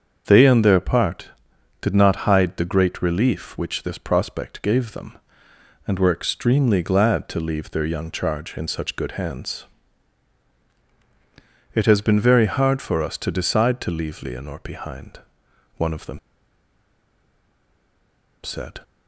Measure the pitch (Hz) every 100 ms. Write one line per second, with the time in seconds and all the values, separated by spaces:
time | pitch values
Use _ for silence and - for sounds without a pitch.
0 | _ _ - 104 135 120 104 92 - 123
1 | 92 - - _ _ _ _ _ 101 98
2 | 101 92 - 98 90 - 90 98 92 -
3 | 87 87 127 92 - - 85 - 90 -
4 | - 90 - - 65 - 104 123 117 -
5 | - - _ _ _ _ _ _ - 95
6 | 92 82 - - 120 139 131 98 85 95
7 | 113 87 - 85 80 78 78 80 80 80
8 | 80 - 85 76 80 - 80 - 73 -
9 | 73 - 87 65 - - - _ _ _
10 | _ _ _ _ _ _ _ _ _ _
11 | _ _ _ - _ _ _ 113 110 104
12 | 107 104 117 123 107 - 135 135 - 82
13 | 76 - - 90 87 110 120 123 - 80
14 | 78 76 69 62 71 71 - 78 - 67
15 | 73 - _ _ _ _ _ _ 82 80
16 | - 76 _ _ _ _ _ _ _ _
17 | _ _ _ _ _ _ _ _ _ _
18 | _ _ _ _ - - 64 - _ _